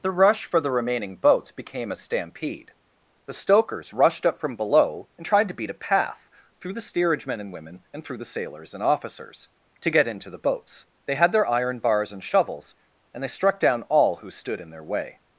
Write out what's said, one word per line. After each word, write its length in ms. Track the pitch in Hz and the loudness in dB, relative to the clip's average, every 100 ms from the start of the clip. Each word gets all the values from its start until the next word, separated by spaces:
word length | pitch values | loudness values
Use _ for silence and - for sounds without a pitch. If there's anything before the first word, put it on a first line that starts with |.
The 80 | 190 | -2
rush 340 | 180 190 220 | 6 6 4
for 140 | - 165 | 0 0
the 120 | 143 | 2
remaining 460 | 123 117 123 101 92 | 0 0 -2 -4 2
boats 340 | 147 120 - | 4 4 2
became 400 | - - 131 113 | -12 -10 -8 -6
a 40 | |
stampede. 760 | 92 - 113 85 - 151 104 - _ _ _ _ _ - | -6 -2 -2 -4 -6 -6 -6 -12 _ _ _ _ _ -10
The 100 | 131 | -4
stokers 560 | - 208 - 92 76 | 4 4 4 -6 -6
rushed 320 | 110 151 - | 4 4 4
up 100 | 170 | 0
from 200 | - 147 | 0 -6
below 540 | 113 104 147 92 78 - | -4 4 4 4 -2 -12
and 80 | - | -12
tried 240 | 170 202 208 | 2 2 2
to 40 | |
beat 160 | - 110 | -4 -8
a 60 | |
path 520 | - - 196 - - _ _ _ _ | -8 0 0 0 -6 _ _ _ _
through 140 | 180 | -10
the 80 | 208 | -6
steerage 460 | - 175 175 147 131 | -4 0 0 0 -2
men 120 | 110 | -6
and 140 | 101 | -6
women 300 | 87 80 90 _ | -10 -12 -18 _
and 100 | 156 | -14
through 140 | - 120 | -10 -10
the 80 | |
sailors 480 | 117 - 85 76 82 | -6 -4 -6 -8 -12
and 80 | 98 | -4
officers, 680 | 113 151 113 - - - - _ _ _ | 0 0 -2 -8 -10 -16 -18 _ _ _
to 120 | 170 | 2
get 160 | 156 120 | 2 2
into 240 | 101 98 | -4 -12
the 80 | 85 | -2
boats. 480 | 147 101 - - - _ | 0 0 -4 -12 -12 _
They 100 | - | -6
had 180 | 139 175 | 2 4
their 140 | 214 101 | 4 2
iron 320 | 120 127 123 | 2 0 0
bars 340 | 120 107 107 | 2 2 0
and 100 | 101 | -8
shovels, 520 | - 196 139 76 - - _ _ _ | 0 2 2 -6 -12 -20 _ _ _
and 80 | 123 | -10
they 120 | 131 | -8
struck 260 | - 196 190 | 0 0 2
down 240 | 147 120 | 2 2
all 340 | - 151 113 85 | 2 4 4 0
who 140 | 98 | -8
stood 300 | - - 104 | -10 -6 -6
in 80 | 85 | -8
their 160 | 80 | -14
way. 340 | 78 101 69 - _ | -6 -4 -4 -14 _